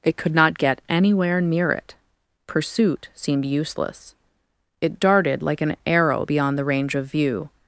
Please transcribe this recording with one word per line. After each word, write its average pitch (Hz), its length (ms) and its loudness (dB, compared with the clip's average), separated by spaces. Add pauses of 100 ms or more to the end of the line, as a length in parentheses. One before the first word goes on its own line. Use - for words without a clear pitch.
It 160 140 0
could 160 160 -2
not 160 240 4
get 135 320 0
anywhere 180 520 2
near 170 300 0
it. - 240 -8 (520)
Pursuit - 640 -2
seemed 139 320 -4
useless. - 720 -6 (640)
It - 180 -2
darted 190 440 2
like 151 180 -4
an 151 240 -2
arrow 165 400 2
beyond 143 340 0
the 139 80 -4
range 139 300 -2
of 135 120 -4
view. 135 440 -2 (180)